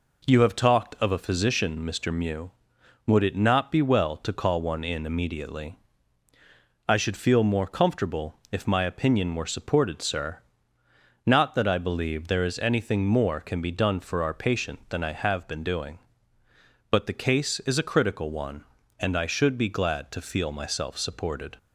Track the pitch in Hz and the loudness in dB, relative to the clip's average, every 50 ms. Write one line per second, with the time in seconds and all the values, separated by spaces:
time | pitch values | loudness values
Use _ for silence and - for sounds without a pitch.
0 | _ _ _ _ - - 131 120 120 113 - - 127 123 123 117 - - - - | _ _ _ _ 4 6 8 8 8 6 4 2 4 4 4 4 2 -4 -4 -2
1 | 110 101 95 87 - - 95 85 98 120 123 - 104 82 78 80 80 82 80 - | 0 0 0 -2 0 -2 0 2 2 0 2 0 -2 -2 -2 -4 -6 -6 -6 -4
2 | - 87 82 85 85 82 78 78 85 87 _ _ _ _ _ _ _ - _ _ | -4 -4 -2 -2 -2 -2 -4 -6 -8 -12 _ _ _ _ _ _ _ -20 _ _
3 | _ - 110 104 101 98 - 98 104 113 123 135 135 - - 156 147 131 127 110 | _ 4 4 4 4 4 2 2 4 4 4 4 2 0 0 0 2 4 4 2
4 | 85 76 78 - - - 98 - - 95 87 85 82 85 80 80 80 85 87 78 | 2 0 -2 -4 -6 -6 -6 0 0 2 2 2 0 -2 -4 -2 -4 -4 -4 -4
5 | 78 80 82 85 87 85 80 76 73 69 71 78 76 76 - _ _ _ _ _ | -4 -2 -2 -2 -2 -2 -4 -6 -8 -8 -8 -10 -10 -10 -14 _ _ _ _ _
6 | _ _ _ _ _ _ _ _ _ _ _ _ _ _ _ _ _ - 110 107 | _ _ _ _ _ _ _ _ _ _ _ _ _ _ _ _ _ 0 0 2
7 | - 113 98 - - 123 123 117 110 107 101 98 95 - - - 175 180 - - | 2 -2 -4 0 4 4 6 6 4 4 2 0 0 -2 0 0 0 0 2 -2
8 | - 82 82 78 78 73 - _ _ _ - 95 - - 98 92 92 90 - - | -6 -4 -2 -6 -6 -6 -10 _ _ _ -8 -4 0 0 0 2 0 -2 -2 0
9 | - 135 127 104 90 87 82 82 82 - - - - - - 151 139 98 76 - | 2 2 4 4 2 0 -2 -4 -6 -6 -8 -10 -4 0 2 2 2 0 -4 -6
10 | - - - 76 73 78 82 - _ _ _ _ _ _ _ _ _ _ _ _ | -8 -6 -4 -4 -6 -6 -8 -12 _ _ _ _ _ _ _ _ _ _ _ _
11 | _ _ _ _ _ 120 127 143 147 139 - 127 107 101 92 90 87 90 87 82 | _ _ _ _ _ 4 4 4 4 2 0 0 2 2 0 0 0 -2 -2 0
12 | 82 82 78 78 82 - 95 92 90 90 87 - 104 117 117 117 - - 110 101 | -2 -2 -4 -6 -2 -2 0 0 0 -2 -2 -4 -2 -2 -2 -2 -2 -2 -2 0
13 | 98 98 107 123 117 90 78 76 - - 92 87 82 87 85 90 110 104 98 92 | 2 2 4 4 2 2 -2 -4 -6 -6 -6 -4 -4 -4 0 0 0 2 0 -2
14 | - - - 87 82 78 80 - - 123 123 113 - - 76 - - _ - 85 | -6 -4 -4 -2 -2 -2 -4 -2 -2 0 0 0 -4 -8 -10 -14 -10 _ -6 -4
15 | 82 80 76 - - 104 98 90 - - 80 80 80 87 90 82 71 71 78 - | -4 -4 -4 -2 0 0 0 -2 -4 -8 -10 -6 -4 -2 -2 -4 -4 -8 -14 -16
16 | _ _ _ _ _ _ _ _ _ _ _ _ _ _ _ _ _ _ - 104 | _ _ _ _ _ _ _ _ _ _ _ _ _ _ _ _ _ _ 2 2
17 | - - 98 - - 131 127 139 143 - - - - 135 127 147 156 - - 160 | 2 0 -8 -2 0 0 2 2 0 -2 -6 -4 -4 -2 -2 -2 -2 2 2 2
18 | 127 101 - - 82 78 78 76 71 69 71 76 - _ _ _ _ _ _ _ | 2 2 -2 -4 -8 -6 -6 -6 -6 -8 -10 -14 -16 _ _ _ _ _ _ _
19 | - 95 90 85 82 82 - - 147 143 131 120 120 101 - - 92 85 78 73 | -2 0 0 0 -2 -2 0 2 2 2 2 0 -2 -2 0 0 0 0 0 -4
20 | 71 - - 90 - - - 95 85 76 73 73 71 - - - 78 67 - - | -6 -10 -12 -12 -12 -4 -2 -2 -2 -2 -4 -8 -6 -6 -4 -6 -6 -6 -6 -8
21 | - - - - - 85 73 - 71 - - - _ _ | -8 -8 -8 -6 -6 -6 -6 -6 -10 -14 -14 -18 _ _